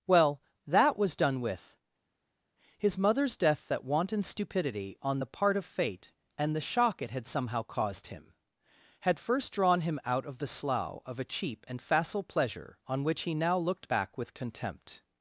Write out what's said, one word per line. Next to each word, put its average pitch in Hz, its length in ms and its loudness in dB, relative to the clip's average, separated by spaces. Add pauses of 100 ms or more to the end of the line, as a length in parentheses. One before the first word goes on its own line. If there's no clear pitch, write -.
Well, 160 340 6 (240)
that 220 320 4
was 202 180 0
done 135 260 2
with! - 360 -6 (1000)
His 202 220 0
mother's 226 360 2
death 151 340 2
that 135 160 -2
wanton 175 380 0
stupidity 131 760 -4
on 135 200 -2
the 131 80 -2
part 202 300 0
of 196 80 -2
fate - 480 -6 (240)
and 151 180 0
the 156 60 0
shock 240 420 0
it 113 80 -6
had 120 160 -6
somehow 120 360 -2
caused 107 460 -4
him, - 260 -14 (680)
had 180 200 0
first - 320 -2
drawn 180 300 4
him 156 220 -2
out 127 220 -2
of 131 120 -12
the 143 80 -4
slough 117 600 -4
of 123 140 -8
a 131 40 -2
cheap - 440 -6
and 127 140 -8
facile 170 400 0
pleasure 113 640 -2
on 135 180 -2
which 156 180 0
he 170 120 -4
now 165 220 0
looked 180 320 -4
back 104 300 -2
with 120 160 -6
contempt. - 680 -8 (180)